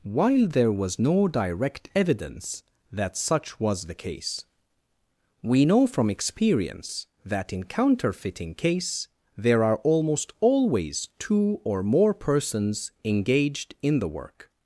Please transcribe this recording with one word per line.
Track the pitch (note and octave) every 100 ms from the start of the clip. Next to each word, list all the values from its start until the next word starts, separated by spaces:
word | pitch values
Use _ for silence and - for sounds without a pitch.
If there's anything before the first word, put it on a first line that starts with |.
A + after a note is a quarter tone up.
While | G#2 A2+ A3 C4+ G#3
there | C3+ A#2
was | G2 F#2+ -
no | A#2+ F#3 G3
direct | B2+ F#2+ F2 C3+ - -
evidence | F#3+ F3 A2+ C#2+ F2+ - - _ _ _
that | G2 F#2+
such | - - D#3 - -
was | G#2+ F#2+
the | E2
case, | E2 F2+ E2 - - - _ _ _ _ _ _ _ _ _
we | A2+ C3
know | C#3+ A3
from | C4 - A2
experience | G2 - - A3 C#3+ F2 G1+ - - - _
that | G2 G2 F#2+
in | F#2+
counterfeiting | F#2 - C#4 B3+ A2 F#2+ F#2+ - E2
case | E2 E3+ F3+ F3 - - _ _ -
there | A#2 A#2
are | A2 A2
almost | D3+ D#3+ D#3 D3+ - _
always | A3+ C4+ B3 A2+ D#2 - - _
two | - G#3 G3+ G#3
or | - G2
more | G2+ C#3+ G#3+
persons | G3 - C#3+ - A2 G#2 G#2 - _
engaged | A2 G#2 G2+ C3+ C#3+ C#3+ - -
in | C#3+ D3
the | F2+
work." | D2+ - _ - _